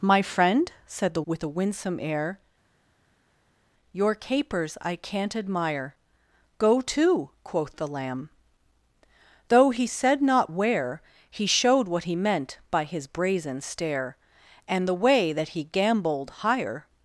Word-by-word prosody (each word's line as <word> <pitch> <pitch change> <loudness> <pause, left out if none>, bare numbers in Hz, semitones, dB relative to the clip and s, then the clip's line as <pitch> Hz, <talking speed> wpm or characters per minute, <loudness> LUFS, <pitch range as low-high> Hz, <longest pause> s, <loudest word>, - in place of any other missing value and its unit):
"My 195 0 +6
friend," 195 - +3 0.2
said 185 -4 -2
the 165 - -1
with 165 -1 -4
a 160 - -3
winsome 185 +2 -3
air, 155 +5 -4 1.5
"Your 205 +3 +2
capers 215 - -3
I 175 0 -4
can't 200 +3 -5
admire." 165 -10 -3 0.6
"Go 225 +4 +5
to!" 330 +6 +2
quoth 155 -6 -4
the 155 - -4
lamb. 135 0 -7 1.2
(Though 255 +3 +8
he 250 -1 -1
said 275 +4 +2
not 260 - +4
where, 170 - -1 0.3
He 210 - -4
showed 250 +4 +5
what 175 -1 -3
he 175 -1 -3
meant 180 -7 -1
by 165 -3 +1
his 155 -2 -7
brazen 165 -3 -3
stare 140 -5 -5 0.5
And 185 0 0
the 185 - +1
way 235 - +4
that 155 0 -3
he 160 -2 -6
gambolled 175 -6 0
higher.) 240 +4 -2
185 Hz, 135 wpm, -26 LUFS, 155-220 Hz, 1.5 s, Though